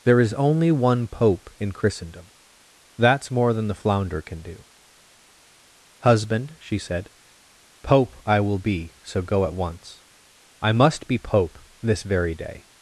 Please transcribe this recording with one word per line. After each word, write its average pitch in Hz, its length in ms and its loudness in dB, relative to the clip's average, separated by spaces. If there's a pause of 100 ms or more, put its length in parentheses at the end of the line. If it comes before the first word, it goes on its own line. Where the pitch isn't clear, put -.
There 120 160 6
is 110 140 2
only 156 380 2
one 123 360 2
pope - 520 0
in 101 140 -4
Christendom. 87 580 -6 (680)
That's 123 340 2
more 120 220 0
than 110 160 -2
the 101 60 -4
flounder 98 480 -2
can 82 200 -14
do." 85 220 -18 (1300)
"Husband," 113 580 0
she - 220 -6
said, 90 320 -6 (720)
"pope 135 320 2 (100)
I 104 140 2
will 101 220 0
be; 90 420 -4
so - 200 -6
go 95 220 0
at 82 120 -6
once. 87 480 -10 (580)
I 107 80 0
must 127 380 2
be 127 100 -2
pope - 400 -2 (240)
this 113 220 -2
very 87 320 -2
day." - 320 -14 (140)